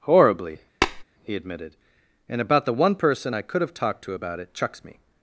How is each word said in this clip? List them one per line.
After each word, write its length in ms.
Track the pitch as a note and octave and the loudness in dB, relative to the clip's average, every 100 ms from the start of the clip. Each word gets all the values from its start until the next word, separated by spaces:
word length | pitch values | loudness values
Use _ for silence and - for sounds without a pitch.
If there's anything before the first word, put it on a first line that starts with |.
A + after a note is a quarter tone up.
"Horribly," 560 | - F3+ C3 F#2 F2 D#2 _ _ - - - _ | 6 6 8 4 -8 -14 _ _ -4 -4 -20 _
he 120 | - G2+ | -10 -8
admitted, 400 | F2+ E2+ D#2+ _ _ _ _ _ - | -8 -12 -12 _ _ _ _ _ -10
"and 140 | A#2+ | -6
about 240 | A2 D3 | 2 2
the 80 | - | 2
one 240 | A#2 F#3 G3 | 0 0 2
person 380 | D#3 C3 C3+ | 0 0 -4
I 100 | A2 | -6
could 200 | - F3+ | -4 -4
have 120 | E3+ | -4
talked 300 | - A2+ - | -4 -4 -4
to 100 | - | -10
about 280 | F#2 F2+ E2+ | -8 -8 -10
it 120 | F2+ | -12
chucks 320 | - A#2+ - | -6 -6 -6
me." 160 | - - _ _ | -20 -20 _ _